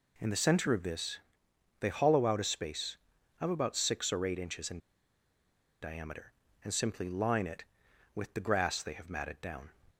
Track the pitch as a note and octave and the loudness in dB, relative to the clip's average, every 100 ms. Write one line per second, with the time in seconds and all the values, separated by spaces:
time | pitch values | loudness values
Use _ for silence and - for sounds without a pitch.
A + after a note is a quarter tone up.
0 | _ _ A2+ G2+ - D#3+ D#3 G#2+ F2 E2 | _ _ -2 2 4 4 4 0 0 -4
1 | - - _ _ _ _ _ _ G#2+ - | -6 -10 _ _ _ _ _ _ -4 4
2 | C#3+ D#3 A#2 G#2+ G2 - D#2 - - - | 6 6 4 2 0 -4 -6 -6 -10 -10
3 | _ _ _ _ E3+ E3+ A#2+ - - A#2 | _ _ _ _ -4 0 0 0 0 0
4 | - F#2+ F#2+ F2+ F2 - - F2+ _ _ | 0 0 0 -2 -4 -6 -8 -8 _ _
5 | _ _ _ _ _ _ _ _ D#2+ E2 | _ _ _ _ _ _ _ _ -8 -6
6 | D#2 D2+ - _ _ _ G#2 - A2+ G2+ | -8 -10 -12 _ _ _ -4 0 0 -2
7 | F2+ F2+ A2 A2+ F2+ E2 - _ _ _ | -4 0 2 2 0 -6 -14 _ _ _
8 | _ - G2+ - G2+ G2+ F2 - - D2+ | _ -8 -4 -4 2 4 4 0 -6 -10
9 | E2+ D#2+ D2 D#2 F#2 C#2+ C#2+ _ - | -8 -6 -6 -8 -8 -8 -12 _ -20